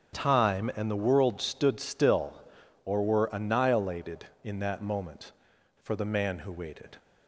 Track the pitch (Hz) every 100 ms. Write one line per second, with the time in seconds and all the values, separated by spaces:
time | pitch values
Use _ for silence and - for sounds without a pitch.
0 | _ - 143 131 110 95 110 - 107 104
1 | 110 135 127 98 - - 143 113 - -
2 | 139 95 71 - - - - _ - 104
3 | 104 110 110 104 107 117 131 117 95 87
4 | 85 82 - _ 113 101 101 95 104 101
5 | 90 - - _ _ _ _ _ - 107
6 | 104 104 101 90 101 85 82 71 - -
7 | _ _